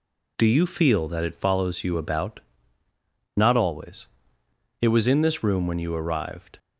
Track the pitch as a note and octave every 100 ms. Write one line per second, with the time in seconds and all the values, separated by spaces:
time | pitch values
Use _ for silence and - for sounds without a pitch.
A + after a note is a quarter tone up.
0 | _ _ _ - A2+ B2+ F3 - D3+ G2
1 | D#2+ E2 E2 - G2 F#2+ F#2 F2 F2+ E2+
2 | D#2+ D#2 F#2+ - _ _ _ _ _ _
3 | _ _ _ - A2 B2 F#2 D#2 E2 -
4 | - _ _ _ _ _ _ _ A#2 A2+
5 | A2 C#3+ D#3+ D#3 G#2+ F#2+ F2 E2+ E2+ E2
6 | E2 D#2+ D#2+ E2+ - - _